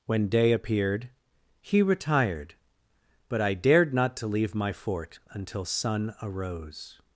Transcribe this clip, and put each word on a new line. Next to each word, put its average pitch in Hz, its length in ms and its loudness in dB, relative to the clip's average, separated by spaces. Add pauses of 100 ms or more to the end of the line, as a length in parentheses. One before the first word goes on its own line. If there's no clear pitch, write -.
When 110 220 0
day 117 240 4
appeared, 110 580 0 (520)
he 202 200 2
retired, 135 720 0 (760)
but 113 120 0
I 101 120 2
dared 139 400 4
not 127 240 0
to 113 100 -8
leave 107 280 -2
my 101 180 -2
fort 90 460 -6 (120)
until 95 340 -8
sun 107 560 -4
arose. 92 800 -8 (140)